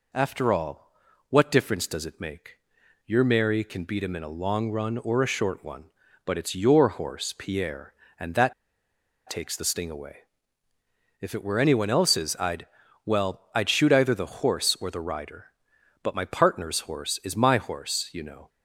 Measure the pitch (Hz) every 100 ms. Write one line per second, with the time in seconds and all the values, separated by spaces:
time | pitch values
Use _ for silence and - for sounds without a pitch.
0 | _ 123 135 - 123 92 78 71 _ _
1 | _ _ _ 139 147 139 - 92 - 82
2 | 78 _ 82 73 - - _ _ _ _
3 | - 113 131 117 110 107 107 98 85 101
4 | 95 87 78 82 92 104 113 107 110 117
5 | 117 120 131 - 101 90 78 67 78 _
6 | _ _ - 85 - 92 110 156 123 -
7 | 73 69 - - - 95 87 69 69 _
8 | _ _ 85 90 127 - _ _ _ _
9 | _ _ _ - 80 - - - 85 76
10 | 71 - _ _ _ _ _ _ _ _
11 | _ _ 98 110 101 104 143 123 101 135
12 | 185 - 78 - 90 87 - _ _ _
13 | - 107 95 - _ 117 101 - 151 135
14 | 131 104 85 - 139 82 - - 95 87
15 | 82 78 73 85 - _ _ _ _ _
16 | 104 95 92 - 175 - 82 - - 73
17 | - - 98 90 127 123 - 73 69 -
18 | - 87 76 69 73 _